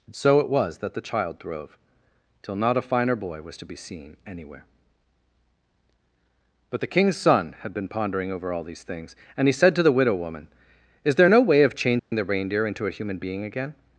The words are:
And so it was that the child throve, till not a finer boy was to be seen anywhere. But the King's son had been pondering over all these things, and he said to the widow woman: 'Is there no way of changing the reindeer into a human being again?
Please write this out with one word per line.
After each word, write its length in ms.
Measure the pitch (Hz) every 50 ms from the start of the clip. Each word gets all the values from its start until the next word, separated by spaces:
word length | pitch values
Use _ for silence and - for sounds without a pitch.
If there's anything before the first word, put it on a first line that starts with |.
| _
And 100 | - -
so 240 | - - 143 139 147
it 100 | 139 -
was 300 | 135 139 107 85 78 -
that 140 | - 95 -
the 80 | 113
child 380 | 107 - - 110 95 85 80 _
throve, 380 | - 90 82 76 76 - _ _ _ _ _ _ _ _ _ _ _ _ _ _
till 140 | - - 98
not 220 | 98 110 120 123
a 40 | 127
finer 340 | 117 - 131 123 120 123 123
boy 260 | 107 101 90 78 78
was 160 | 80 85 -
to 80 | - 87
be 100 | 80 85
seen 420 | - - - 98 80 71 76 78 _ _
anywhere. 400 | 107 92 85 78 71 71 71 _ _ _ _ _ _ _ _ _ _ _ _ _ _ _ _ _ _ _ _ _ _ _ _ _ _ _ _ _ _ _ _ _ _ _ _ _ _ _ _ _ _
But 120 | - 113
the 60 | -
King's 300 | - - 175 196 196 165
son 380 | - - 170 139 104 85 76 - -
had 120 | - 110 90
been 160 | 104 98 90
pondering 420 | - 110 107 101 95 95 92 95
over 220 | 95 90 90 90 87
all 100 | 85 80
these 200 | 82 82 - -
things, 320 | - 92 82 82 - - _ - - -
and 120 | - 135
he 40 | 139
said 240 | 131 - 175 185 156
to 80 | 175 170
the 80 | 156
widow 240 | 127 127 135 120 101
woman: 320 | 90 87 82 80 76 78 _ _ _ _ _ _ _ _ _ _ _ _
'Is 120 | 151 135
there 140 | 180 180
no 140 | 175 208 240
way 220 | 262 196 147 143 147
of 120 | 123 -
changing 400 | - - 127 120 123 _ _ 113
the 80 | 110 98
reindeer 420 | 90 101 95 98 95 101 104 110
into 200 | 107 98 - 110
a 60 | 95
human 260 | - - 113 104 95
being 260 | 85 95 92 92 98 104
again? 320 | 104 95 131 131 147 151 _ _ _ _